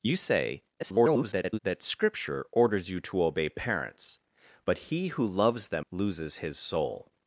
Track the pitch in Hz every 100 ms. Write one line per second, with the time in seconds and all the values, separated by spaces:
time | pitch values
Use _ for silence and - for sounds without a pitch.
0 | 110 185 - 101 60 64 _ _ - 95
1 | 120 143 107 95 90 110 95 87 - -
2 | 214 - - 69 65 113 120 101 87 90
3 | - 95 82 80 76 - 123 92 58 -
4 | - - _ _ - - - - - 160
5 | 180 - 110 92 110 120 - 80 76 92
6 | 101 82 78 - 82 71 - 85 67 52
7 | - _